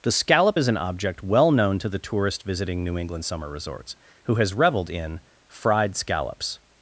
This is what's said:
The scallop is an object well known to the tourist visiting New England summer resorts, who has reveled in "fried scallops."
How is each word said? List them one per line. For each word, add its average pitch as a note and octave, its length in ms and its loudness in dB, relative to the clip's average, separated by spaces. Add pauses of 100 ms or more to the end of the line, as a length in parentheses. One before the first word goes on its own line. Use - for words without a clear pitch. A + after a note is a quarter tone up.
The - 80 2
scallop F3 480 4
is C3 120 2
an A2 80 2
object F2+ 480 -4
well B2 260 6
known G#2 300 4
to A2+ 80 -4
the F#2+ 100 -4
tourist G2+ 460 -2
visiting F2+ 400 -4
New F2 120 -4
England E2+ 280 -6
summer D#2 260 -8
resorts, D2 460 -12 (260)
who A#2 120 0
has G#2 180 2
reveled G#2+ 380 2
in E2 300 -6 (260)
"fried G#2+ 480 0
scallops." - 640 -6 (220)